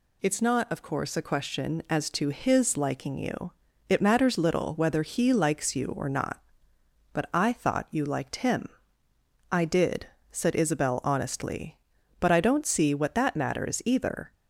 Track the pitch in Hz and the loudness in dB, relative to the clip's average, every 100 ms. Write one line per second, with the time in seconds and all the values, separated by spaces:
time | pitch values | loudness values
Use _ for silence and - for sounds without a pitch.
0 | _ _ 190 - 233 240 - 160 - 147 | _ _ -4 0 2 2 0 -6 -4 -4
1 | 143 - - 143 - - 131 160 - 160 | -2 -4 -2 -4 -2 -6 -4 -4 0 -2
2 | 151 - 143 139 262 262 240 - 143 131 | -2 -4 -4 -2 4 4 4 0 -2 -2
3 | 139 135 - - 180 _ _ _ - 190 | -6 -6 -6 -6 -10 _ _ _ 0 4
4 | 202 233 262 226 165 - - 160 160 156 | 4 6 4 4 2 2 -4 0 0 0
5 | 156 - 247 247 151 151 - 131 123 - | -2 0 2 4 2 0 -4 -4 -4 -4
6 | 143 135 - - _ _ _ _ _ _ | -4 -2 -4 -8 _ _ _ _ _ _
7 | _ - - 170 214 240 139 - - 156 | _ -6 -2 0 0 0 -2 -2 -4 -4
8 | 143 135 135 - 254 190 - _ _ _ | -2 -4 -6 -2 0 0 -4 _ _ _
9 | _ _ _ _ _ 180 165 180 170 - | _ _ _ _ _ -2 2 4 4 0
10 | - _ _ - 170 - 160 156 135 123 | -10 _ _ -2 0 2 0 0 0 0
11 | 139 139 127 - - - 160 _ _ _ | 0 -2 -2 -6 -6 -6 -10 _ _ _
12 | _ _ 175 170 214 294 - - 151 143 | _ _ 4 4 4 0 0 0 0 2
13 | 147 226 262 156 123 120 - - - 254 | 0 0 0 0 -2 -2 -4 -4 0 0
14 | - - - _ | -2 -6 -10 _